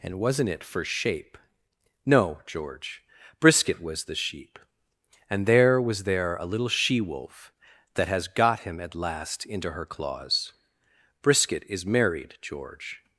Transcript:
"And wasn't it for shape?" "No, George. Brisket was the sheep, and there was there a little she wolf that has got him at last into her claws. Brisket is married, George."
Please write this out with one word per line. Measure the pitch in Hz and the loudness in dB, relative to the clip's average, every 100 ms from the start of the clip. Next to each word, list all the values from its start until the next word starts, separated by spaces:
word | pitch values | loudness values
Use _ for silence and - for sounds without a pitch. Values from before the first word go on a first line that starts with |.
"And | 92 92 | -8 -2
wasn't | 117 135 113 | 0 2 0
it | 78 | -2
for | - 92 80 | -6 -6 -4
shape?" | - 120 80 - - _ _ _ _ _ _ - | -2 -2 -4 -8 -20 _ _ _ _ _ _ 4
"No, | 139 90 76 - | 6 6 -4 -10
George. | 82 76 65 - - _ - - _ | -10 -8 -12 -14 -16 _ -20 -20 _
Brisket | 160 160 - 82 | 8 8 0 -2
was | 82 80 - | -4 -8 -8
the | 80 | -8
sheep, | - 71 67 - _ _ _ _ _ _ _ | -8 -10 -18 -20 _ _ _ _ _ _ _
and | 101 101 | 0 6
there | 120 127 127 | 6 6 4
was | 120 101 | 0 -2
there | 98 92 90 87 | -2 0 0 -4
a | 87 | -4
little | 110 120 | -4 -2
she | - - 123 | -2 0 0
wolf | 95 69 - - - _ - - _ - | -2 -6 -10 -18 -20 _ -20 -20 _ -2
that | 85 | 0
has | 92 - | -2 -2
got | - 117 110 | 2 2 2
him | - 85 | -6 -10
at | 87 85 | -10 -6
last | 85 80 76 - - | -6 -6 -8 -10 -8
into | 101 85 | -6 -6
her | 78 78 | -6 -10
claws. | - 71 67 67 - - _ _ _ _ _ _ _ | -8 -8 -8 -4 -4 -4 _ _ _ _ _ _ _
Brisket | 143 143 - 82 - | 4 4 2 -4 -6
is | 98 90 | -6 0
married, | 120 107 80 - - | 2 2 0 -8 -16
George." | - 73 67 - - - _ | -12 -12 -12 -14 -16 -16 _